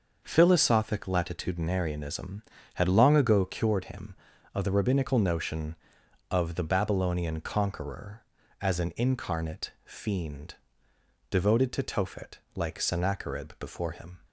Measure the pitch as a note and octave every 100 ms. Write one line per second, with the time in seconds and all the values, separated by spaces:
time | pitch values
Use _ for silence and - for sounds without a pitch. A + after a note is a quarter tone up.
0 | _ _ - - F3 F3+ - A2+ G#2+ G#2
1 | - F#2 F2 F2+ - E2+ E2 F#2 E2 D2
2 | C#2+ - E2 G2+ _ - - - F2+ F#2+
3 | C3 D3+ A#2 G#2 F#2 - A2+ G2+ - F2
4 | F2 - _ _ _ G2 F#2+ G2 G2+ C3+
5 | B2+ B2+ F#2+ E2+ - D#2+ D#2 D2+ _ _
6 | _ _ _ F#2 E2+ E2 D#2+ F#2 G#2 G2
7 | F2+ F2+ E2+ D#2+ - G#2+ G2 - C#2+ -
8 | F#2+ G#2 _ _ _ _ F#2+ F2 E2 -
9 | B2 C3 - E2 D#2+ - - _ - -
10 | - G2 D#2+ C#2+ D2+ - _ _ _ _
11 | _ _ _ F2+ G2 A#2 B2+ - C3 -
12 | F#2 - - - _ - E2 - - E2+
13 | F#2 F#2+ - C#2 D2 - C#2 - E2+ E2
14 | E2+ F2+ -